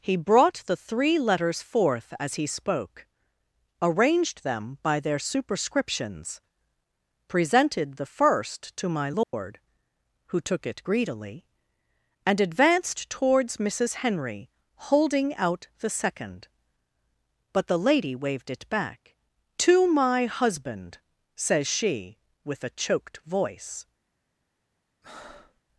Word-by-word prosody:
He 190 -2 0
brought 240 - +5
the 180 - 0
three 275 - +1
letters 180 - +1
forth 130 - 0
as 145 -1 -4
he 155 -2 -3
spoke, 130 - -4 0.8
arranged 255 - +3
them 125 0 -5
by 155 -2 +1
their 150 0 -2
superscriptions, 200 - -3 0.9
presented 175 - +2
the 140 - -7
first 295 - +1
to 185 - -3
my 145 -4 -2
lord, 225 +9 -4 0.7
who 175 - -1
took 185 0 -4
it - - -7
greedily, 145 - -3 0.8
and 200 +1 +4
advanced 285 - +3
towards 265 -3 +2
Missus 215 +3 -1
Henry 135 - -4 0.4
holding 285 -1 +3
out 180 - -2
the 220 - -3
second. 125 - -5 1.0
But 190 -2 0
the 175 -1 +1
lady 265 - +2
waved 135 0 -5
it 130 - -11
back. 215 - -5 0.4
"To 365 +1 +7
my 255 -6 +3
husband," 140 - -3 0.4
says 145 -2 +1
she, 95 -8 -1 0.2
with - - -8
a - - -4
choked - - -3
voice. - - -5
185 Hz, 110 wpm, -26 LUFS, -, 1.0 s, To